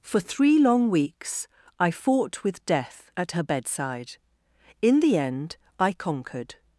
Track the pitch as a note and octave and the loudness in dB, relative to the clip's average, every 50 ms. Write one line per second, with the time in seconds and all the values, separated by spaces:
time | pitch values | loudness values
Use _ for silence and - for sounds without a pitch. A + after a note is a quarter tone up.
0 | _ - - G#3+ - - - - C#4 C#4+ D4+ D#4 C#4+ B3 A#3+ B3 A#3+ A3+ F#3+ D#3 | _ -2 -2 -2 -2 -2 -2 2 4 4 6 6 6 6 4 4 2 2 2 2
1 | C#3+ D3+ _ _ - - - - - _ _ _ _ - _ _ F3+ F3 E3 - | 0 0 _ _ -12 -10 -10 -10 -10 _ _ _ _ -20 _ _ 0 0 0 0
2 | - C4 C4 C4+ - - - - - G3+ F3+ - _ - F3 C#3 B2 - - - | 0 0 2 2 0 -2 -6 -6 -6 -6 -6 -6 _ -2 0 0 -2 -6 -14 -20
3 | - _ _ - F3+ - - F3 D#3 - D3+ C3 A#2 - - - C#3+ C3 B2+ A#2+ | -20 _ _ -8 -8 -4 -4 -6 -2 -2 -4 -4 -4 -6 -6 -6 -6 -6 -6 -10
4 | B2 - - _ _ _ _ _ _ _ _ _ _ _ _ _ - A3+ C4 D4+ | -12 -14 -18 _ _ _ _ _ _ _ _ _ _ _ _ _ 2 4 4 4
5 | E4 D#4 A3+ D#3 C#3 C3 B2+ C3+ D3 E3 - _ _ _ _ - F#3 F#3+ F#3 _ | 4 4 2 2 0 -2 -4 -6 -8 -8 -12 _ _ _ _ -2 0 0 0 _
6 | - F3+ D3+ C3+ B2+ - - B2+ A#2 - - _ _ _ _ | -6 -6 -6 -6 -8 -10 -12 -12 -12 -12 -18 _ _ _ _